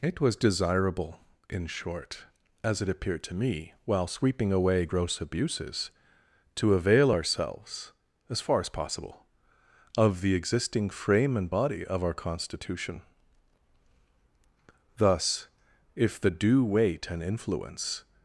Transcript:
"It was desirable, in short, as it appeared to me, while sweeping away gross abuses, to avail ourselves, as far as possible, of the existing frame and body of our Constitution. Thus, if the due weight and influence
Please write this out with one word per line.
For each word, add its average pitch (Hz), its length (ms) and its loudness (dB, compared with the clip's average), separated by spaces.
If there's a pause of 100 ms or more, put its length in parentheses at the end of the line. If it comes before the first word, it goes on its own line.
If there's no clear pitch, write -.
"It 175 180 -2
was 123 160 4
desirable, 92 840 2 (280)
in 85 200 -4
short, - 580 -10 (380)
as 107 180 0
it 95 80 0
appeared 90 360 -2
to 90 100 -8
me, 90 400 -4 (100)
while 92 220 0
sweeping 120 440 0
away 92 360 4
gross 87 360 0
abuses, 82 720 -6 (640)
to 104 200 4
avail 110 360 6
ourselves, - 840 -4 (360)
as - 120 -6
far 131 180 0
as 90 100 -4
possible, - 560 -10 (720)
of 104 240 4
the 95 140 2
existing 104 560 -2
frame 120 440 2
and 92 140 -2
body 92 380 -2
of 92 180 -2
our 85 100 0
Constitution. - 920 -8 (1900)
Thus, 95 500 2 (480)
if - 240 0
the 98 120 4
due 117 340 4
weight 101 440 0
and 85 140 -6
influence 87 840 -6 (180)